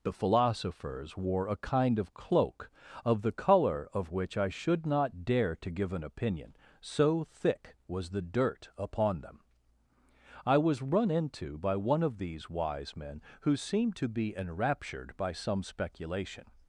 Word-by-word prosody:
The - - -2
philosophers 110 -3 +1
wore 95 0 -1
a 105 - 0
kind 130 -1 +2
of 100 -4 -4
cloak, - - +1 0.3
of 115 -3 +4
the 110 0 +1
color 180 - +5
of 95 -5 -3
which 95 0 -3
I 100 -3 +2
should 165 - 0
not 140 - +1
dare 120 -6 +2
to 95 - -8
give 95 +2 -3
an 90 -5 -3
opinion, 85 - -4 0.3
so 155 +2 +3
thick - - -2
was 90 -1 -5
the 100 +1 -3
dirt 120 +9 -1
upon 100 -3 0
them. - - -18 1.0
I 130 +3 +7
was 150 -3 +3
run 190 - +3
into 140 - -2
by 95 +3 +1
one 120 +11 +2
of 155 -9 +1
these 85 -5 -8
wise 75 -4 -4
men, 75 -1 -11 0.2
who 145 -2 +3
seemed 210 - 0
to 130 - -1
be 110 -2 -2
enraptured 80 -7 -3
by 95 -2 -2
some 95 +3 -2
speculation. 90 +2 -6
100 Hz, 160 wpm, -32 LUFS, 90-130 Hz, 1.0 s, I